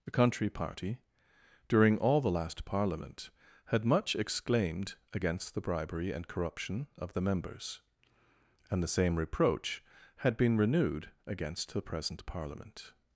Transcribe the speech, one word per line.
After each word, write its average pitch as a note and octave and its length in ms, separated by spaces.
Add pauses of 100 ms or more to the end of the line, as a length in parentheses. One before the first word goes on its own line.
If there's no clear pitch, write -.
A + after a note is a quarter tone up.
The - 60
country A#2+ 380
party, F#2 520 (640)
during A2 300
all C#3+ 240
the A#2 100
last E2 340
parliament, F#2+ 640 (360)
had A2 200
much D#3 300
exclaimed G2+ 800 (180)
against F2 400
the G#2+ 80
bribery E2+ 500
and D#2+ 160
corruption F#2 600 (100)
of E2+ 160
the F2+ 80
members; - 600 (880)
and F#2 120
the E2 60
same F2 300
reproach - 680 (340)
had A#2 200
been A#2 200
renewed G#2+ 540 (140)
against E2+ 480
the G#2 80
present D#2+ 440
parliament. - 680 (220)